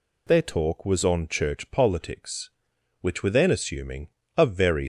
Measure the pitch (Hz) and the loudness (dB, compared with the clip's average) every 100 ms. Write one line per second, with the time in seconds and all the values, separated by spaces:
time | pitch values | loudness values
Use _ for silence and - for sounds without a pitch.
0 | _ _ - 165 - - 78 - 98 95 | _ _ 2 2 2 -2 -2 -2 -2 0
1 | 92 87 80 - 76 73 - - 120 85 | 2 0 -2 -2 -4 -4 -6 0 0 0
2 | - - - - - _ _ _ _ _ | -8 -14 -12 -14 -14 _ _ _ _ _
3 | 92 - 101 117 185 131 - 71 67 65 | -6 -2 0 2 2 0 -4 -8 -10 -10
4 | 73 _ _ - 151 90 90 76 | -12 _ _ 0 0 4 2 2